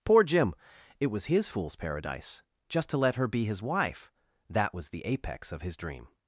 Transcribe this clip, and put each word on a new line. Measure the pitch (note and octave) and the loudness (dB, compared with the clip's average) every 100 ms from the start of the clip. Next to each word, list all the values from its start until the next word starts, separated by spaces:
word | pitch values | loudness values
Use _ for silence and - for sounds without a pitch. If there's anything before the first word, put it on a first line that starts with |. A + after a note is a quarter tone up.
Poor | - A3 | 8 6
Jim! | E3+ E3+ A2+ - - - - _ | 8 4 4 0 -16 -20 -20 _
It | C#3 | -2
was | G#2 | -2
his | - F3+ G#3+ | 0 0 0
fool's | - D#2 | -4 -6
paradise. | - E2 D2+ D2+ C2+ - - _ _ _ | -6 -6 -4 -6 -8 -10 -14 _ _ _
Just | E3 - | -4 0
to | C#3+ | 2
let | C3 | 2
her | B2 B2+ | 2 0
be | A#2 | 0
his | G#2+ G2 | 0 -2
wife! | A2+ F#3 B2+ - - _ _ _ _ | -2 -2 -2 -4 -20 _ _ _ _
That | F2+ G2+ | 0 0
was | F2+ - | -4 -8
the | E2 | -8
apex | - C3 - B1 - | -4 -4 -4 -8 -10
of | D2+ | -8
his | F2 E2 | -8 -6
dream. | E2 C2 A1 _ | -8 -10 -16 _